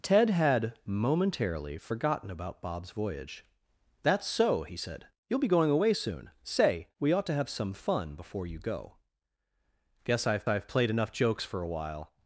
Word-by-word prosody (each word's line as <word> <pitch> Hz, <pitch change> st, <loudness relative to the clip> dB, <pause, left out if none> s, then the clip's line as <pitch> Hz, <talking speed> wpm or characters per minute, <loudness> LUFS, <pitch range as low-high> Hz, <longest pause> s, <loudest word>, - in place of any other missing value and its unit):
Ted 210 Hz, +4 st, +6 dB
had 130 Hz, -, +3 dB
momentarily 100 Hz, -, 0 dB
forgotten 115 Hz, -, -2 dB
about 90 Hz, -1 st, -9 dB
Bob's 85 Hz, +1 st, -7 dB
voyage. 105 Hz, 0 st, -6 dB, 0.6 s
"That's 200 Hz, 0 st, +3 dB
so," 230 Hz, +3 st, +3 dB
he -, -, -12 dB
said. -, -, -8 dB, 0.2 s
"You'll 260 Hz, -, +1 dB
be 275 Hz, -, +2 dB
going 170 Hz, -6 st, +5 dB
away 200 Hz, +10 st, +5 dB
soon. 110 Hz, -, -5 dB
Say, 85 Hz, -1 st, +2 dB
we 145 Hz, +3 st, +4 dB
ought 195 Hz, +2 st, +2 dB
to 165 Hz, -, 0 dB
have 145 Hz, -1 st, -1 dB
some 100 Hz, -4 st, -4 dB
fun 80 Hz, -6 st, -2 dB
before 95 Hz, +3 st, -8 dB
you 80 Hz, -2 st, -10 dB
go." -, -, -7 dB, 1.1 s
"Guess 120 Hz, -1 st, +1 dB
I've 105 Hz, -2 st, 0 dB
I've 105 Hz, -3 st, 0 dB
played 120 Hz, -3 st, +3 dB
enough 110 Hz, -1 st, 0 dB
jokes 115 Hz, -4 st, +1 dB
for 95 Hz, -, -5 dB
a 85 Hz, -, -5 dB
while." 75 Hz, -1 st, -7 dB
110 Hz, 170 wpm, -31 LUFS, -, 1.1 s, Ted